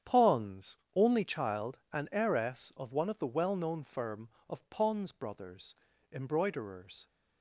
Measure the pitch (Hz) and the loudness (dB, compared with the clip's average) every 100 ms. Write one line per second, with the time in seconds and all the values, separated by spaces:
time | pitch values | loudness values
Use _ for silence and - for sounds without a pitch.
0 | - 254 226 131 104 95 - - _ 185 | 4 8 8 6 0 -10 -14 -18 _ 4
1 | 226 240 185 - 120 104 113 - _ 147 | 6 6 2 -2 -2 -2 -4 -8 _ -6
2 | 143 202 220 135 117 123 - - 131 135 | -4 -2 2 2 0 -6 -14 -12 -4 -2
3 | 185 214 135 131 180 196 165 165 139 - | -2 -2 -2 0 0 0 -2 -4 -6 -6
4 | 117 107 113 _ - - _ - 156 220 | -6 -6 -12 _ -12 -12 _ -2 0 0
5 | 92 - 113 101 92 90 - - _ _ | -6 -6 -8 -8 -12 -14 -18 -20 _ _
6 | _ 131 131 151 196 156 104 92 98 - | _ -10 -2 0 0 -2 -8 -10 -16 -20
7 | - _ _ _ | -20 _ _ _